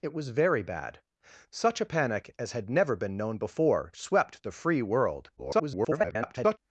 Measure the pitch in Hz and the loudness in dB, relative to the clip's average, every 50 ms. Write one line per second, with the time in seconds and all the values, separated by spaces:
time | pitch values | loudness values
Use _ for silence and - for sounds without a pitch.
0 | - 151 156 160 147 131 113 139 160 185 165 117 92 87 90 78 69 57 - - | -6 -6 -6 -6 -6 -2 2 2 4 4 2 0 0 -4 -6 -6 -8 -10 -12 -14
1 | _ _ _ _ _ - - - _ _ - - - 233 233 - 214 - 160 160 | _ _ _ _ _ -20 -20 -20 _ _ -6 2 2 2 2 2 -4 -2 0 0
2 | 143 120 107 98 - - _ - 120 110 - 120 101 98 127 165 196 143 117 87 | 2 2 0 -2 -4 -8 _ -10 -8 -6 -6 -6 -4 0 2 2 4 2 0 -2
3 | 107 101 98 98 107 110 113 107 110 107 - - 160 151 113 80 71 82 _ - | -2 -4 -2 -4 -4 -4 -2 -4 -6 -6 0 2 4 4 4 2 0 -6 _ -16
4 | - - 190 190 - - - - - 107 90 - - 165 170 139 117 95 107 131 | -4 2 2 2 2 2 -6 -10 -10 -10 -10 -4 -2 0 0 0 0 2 2 2
5 | 123 90 73 67 69 - _ - 64 - - - 160 147 - 90 110 - - 165 | 2 2 0 -4 -12 -18 _ -12 -10 0 0 0 0 0 -2 -2 0 0 2 0
6 | 202 175 - - - - - 131 120 214 214 _ _ _ | 0 -2 0 -6 -6 -6 -6 0 0 0 0 _ _ _